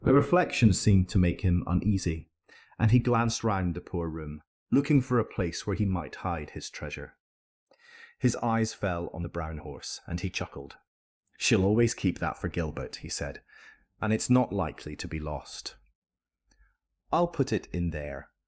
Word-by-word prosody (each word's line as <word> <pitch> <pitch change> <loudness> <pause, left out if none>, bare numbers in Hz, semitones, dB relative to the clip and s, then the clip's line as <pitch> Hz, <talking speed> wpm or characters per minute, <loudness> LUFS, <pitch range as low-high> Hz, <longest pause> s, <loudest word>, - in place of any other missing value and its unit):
The 130 - +6
reflection 140 - +5
seemed 95 -1 +4
to 100 - +2
make 90 -2 +2
him 90 -3 +2
uneasy, 90 -3 0 0.5
and 115 - +5
he 125 - +7
glanced 115 -2 +2
round 95 -6 +1
the 90 - -6
poor 85 -2 -4
room, 75 -1 -9 0.3
looking 140 +1 +5
for 125 -1 +2
a 110 - -2
place 90 -1 -3
where 100 - 0
he 105 +2 0
might 90 -5 -3
hide - - -4
his - - -9
treasure. - - -9 1.0
His 125 -2 +2
eyes 115 -1 +1
fell 85 -4 -3
on 85 +2 -6
the 85 - -5
brown 80 -2 -6
horse, 75 -3 -8
and 85 - -4
he 95 0 -4
chuckled. 70 0 -7 0.6
"She'll 95 - +4
always 115 +4 +4
keep 95 -3 -1
that - - -4
for - - -1
Gilbert," 75 -7 -5
he - - -12
said, - - -5 0.6
"and 110 0 +1
it's 110 +3 +1
not 125 -6 +5
likely 80 -5 -4
to - - -7
be 80 - -6
lost. 75 -2 -8 1.4
I'll 175 0 +4
put 140 -7 -1
it 105 - -1
in 85 -1 -2
there." 75 -1 -8
95 Hz, 175 wpm, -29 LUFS, 85-115 Hz, 1.4 s, he